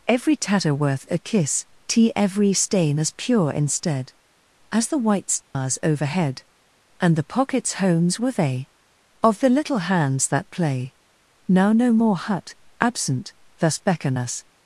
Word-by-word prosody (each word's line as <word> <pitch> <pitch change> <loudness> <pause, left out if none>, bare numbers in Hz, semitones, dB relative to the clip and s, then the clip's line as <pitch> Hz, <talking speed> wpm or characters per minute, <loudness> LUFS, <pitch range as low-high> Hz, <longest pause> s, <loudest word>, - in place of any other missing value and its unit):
Every 255 +7 +3
tatter 190 - +1
worth 140 -2 -2
a 175 - +1
kiss; 170 - 0 0.2
tea 230 -1 +4
Every 205 0 +2
stain 170 -6 +2
as 155 0 0
pure 220 - +1
instead 145 -2 -2 0.6
As 225 +1 +1
the 320 - -2
white 215 - 0
stars 130 -2 -1
overhead: 150 -2 -1 0.6
And 175 -3 +4
the 160 - -1
pockets 255 - -1
homes 175 0 +1
were 255 +3 0
they 140 - -2 0.6
Of 225 -3 +4
the 265 - +4
little 280 0 +1
hands 155 -8 +1
that 140 - -2
play 135 -7 -3 0.5
Now 190 +2 +5
no 240 +1 +4
more 220 -3 +3
hut, 200 +1 -6 0.2
absent, 185 - -1 0.3
thus 160 -4 +1
Beckon 155 -9 -1
us. 125 -1 -5
180 Hz, 145 wpm, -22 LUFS, 145-225 Hz, 0.6 s, Now